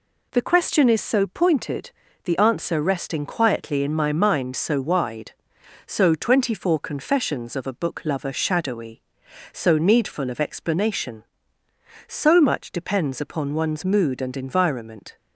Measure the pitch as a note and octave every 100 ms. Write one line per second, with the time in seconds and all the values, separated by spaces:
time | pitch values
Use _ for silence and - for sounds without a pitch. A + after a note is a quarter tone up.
0 | _ _ _ B3 - F4 - - B3+ A3
1 | - G#3 G3 - F4+ D4 - B2 - _
2 | _ _ - F3 G#3+ A3 - D#3+ D#3+ F#3
3 | - D#3 D3 - A3+ E3 - C#3+ C#3 D#3
4 | D3+ D3+ G#3 D#3 B2+ B2+ - C#3+ C3+ F3+
5 | A#2+ A2+ A2 _ _ _ - - - -
6 | F#3 D#3+ - C4 A#3+ A3+ F#3 D#3+ - C#3+
7 | - C#4 - B2+ A#2+ C#3 C3+ B2+ E3+ -
8 | D#3 C#3 C#3 - - F3 C#3 A#2 A2+ A2+
9 | _ _ _ - - - F#3 D#3 E3+ A#3
10 | G#3+ - B2+ B2 D3+ - - E3 G#3+ -
11 | - A2 _ _ _ _ _ _ _ -
12 | - - D4 F4 C#4 - - F3 - G3+
13 | D3 C3 C#3+ - C#3+ D3+ D#3+ D3+ F#3 G3+
14 | D#3 C3 C3 C3 C3 F#3 F3+ B2+ A2 A2
15 | - - _